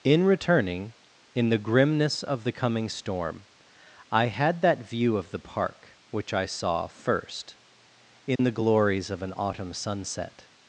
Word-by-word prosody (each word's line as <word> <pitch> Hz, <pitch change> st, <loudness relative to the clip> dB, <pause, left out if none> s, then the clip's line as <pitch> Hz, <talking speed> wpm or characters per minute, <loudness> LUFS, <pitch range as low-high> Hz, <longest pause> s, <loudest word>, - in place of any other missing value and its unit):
In 150 Hz, +6 st, +6 dB
returning, 125 Hz, -, +3 dB, 0.4 s
in 120 Hz, -2 st, +3 dB
the 115 Hz, -1 st, +3 dB
grimness 140 Hz, +7 st, +3 dB
of 135 Hz, -5 st, -3 dB
the 120 Hz, -, 0 dB
coming 115 Hz, -3 st, -1 dB
storm, 90 Hz, -7 st, -5 dB, 0.7 s
I 110 Hz, +2 st, +4 dB
had 150 Hz, -, 0 dB
that 140 Hz, -, +3 dB
view 120 Hz, -1 st, +1 dB
of 95 Hz, -5 st, -3 dB
the -, -, -7 dB
park -, -, -5 dB, 0.2 s
which -, -, -5 dB
I -, -, 0 dB
saw -, -, -2 dB
first -, -, -4 dB, 0.7 s
in 130 Hz, -2 st, +1 dB
the 125 Hz, -, +3 dB
glories 105 Hz, -4 st, +2 dB
of 95 Hz, -1 st, -6 dB
an 95 Hz, 0 st, -6 dB
autumn 95 Hz, -2 st, -5 dB
sunset. 100 Hz, -3 st, -6 dB
115 Hz, 150 wpm, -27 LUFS, 100-135 Hz, 0.7 s, In